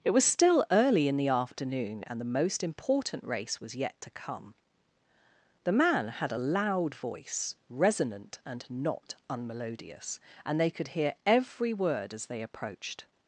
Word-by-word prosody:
It - - +4
was 260 0 +7
still 345 +1 +7
early 210 - +6
in 140 0 +1
the 140 0 +1
afternoon, 125 -4 -2
and 120 -1 -7
the 120 - -5
most 150 +12 0
important 260 - -1
race - - -4
was - - -10
yet - - -4
to - - -11
come. - - -11 1.1
The - - +1
man 340 +2 +5
had 145 -5 -4
a 110 - -2
loud 170 - +1
voice, - - -5
resonant, 125 - 0
and 125 -1 -9
not 125 +2 -4
unmelodious, 120 -3 -7 0.2
and 150 +2 0
they 165 0 +4
could 165 0 -6
hear 150 -4 -1
every 235 +1 +4
word 160 - -1
as 110 +1 -7
they 115 -2 -7
approached. 110 - -9
145 Hz, 160 wpm, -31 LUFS, 120-200 Hz, 1.1 s, was